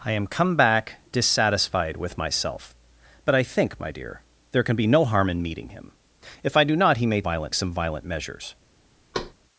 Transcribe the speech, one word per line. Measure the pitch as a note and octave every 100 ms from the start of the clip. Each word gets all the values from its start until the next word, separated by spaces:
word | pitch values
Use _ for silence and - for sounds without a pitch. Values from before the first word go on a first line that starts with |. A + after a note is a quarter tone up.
I | A2+
am | G#2+
come | G2+ - F3+
back | D#3+ B2 A2+ - - _
dissatisfied | B2+ - - G#2+ G2+ - F#2+ E2
with | D#2+ F2 -
myself. | D#2 - D#2 - - _ _ _ - -
But | -
I | C3+
think, | B2 - E3+ -
my | D#2+
dear, | C2+ A#1+ G1+ _ _ _
there | C3
can | A#2
be | A#2 A2
no | D3+
harm | C#3 G#2+ F#2+
in | F2
meeting | E2+ D#2+ A1+
him. | - - _ _ _ - -
If | C#3 D3+
I |
do | D3
not, | D#3 F#3+ A#2
he |
may | A#2+ G#2
violent | F2+ E2 D2
some | - F#2
violent | F2 E2 D2+
measures. | E2 D#2+ - - - - _ _ _ _ _ - - _ _